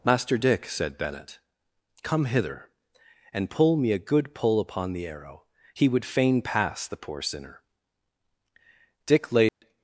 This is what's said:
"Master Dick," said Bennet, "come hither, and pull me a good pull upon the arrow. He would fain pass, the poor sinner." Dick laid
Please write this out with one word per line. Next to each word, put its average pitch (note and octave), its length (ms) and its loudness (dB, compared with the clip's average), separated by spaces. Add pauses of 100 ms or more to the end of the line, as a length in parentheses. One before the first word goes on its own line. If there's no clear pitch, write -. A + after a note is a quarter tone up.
"Master B2 340 2
Dick," A#2 300 2
said C#2+ 300 -6
Bennet, D2 440 -10 (640)
"come D#3 220 0
hither, G#2 460 -2 (640)
and G2 160 -2
pull D#3+ 260 4
me B2 160 2
a G2 60 0
good C#3+ 360 0
pull A2 240 2
upon F#2 360 -4
the F2 120 -6
arrow. C#2+ 380 -14 (300)
He C#3 140 2
would B2 180 0
fain C3 340 2
pass, - 480 -4
the - 80 -10
poor D2 240 -12
sinner." C2+ 400 -10 (1400)
Dick - 260 2
laid A2+ 360 2 (180)